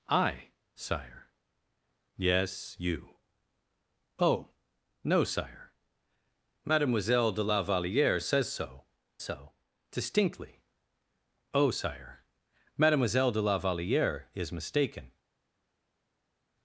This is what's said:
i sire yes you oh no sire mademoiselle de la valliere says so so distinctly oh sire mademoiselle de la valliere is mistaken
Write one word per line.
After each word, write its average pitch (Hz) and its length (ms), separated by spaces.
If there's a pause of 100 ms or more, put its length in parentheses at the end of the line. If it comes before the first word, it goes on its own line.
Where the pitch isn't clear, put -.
i 82 360 (280)
sire - 560 (880)
yes 92 640
you 87 380 (1000)
oh 156 320 (540)
no 160 200
sire - 500 (920)
mademoiselle 120 640
de 101 120
la 104 180
valliere 92 580
says 135 320
so - 340 (360)
so 71 320 (380)
distinctly - 680 (920)
oh 139 160
sire - 560 (540)
mademoiselle 131 540
de 107 100
la 101 160
valliere 90 760
is 87 200
mistaken 87 600 (1500)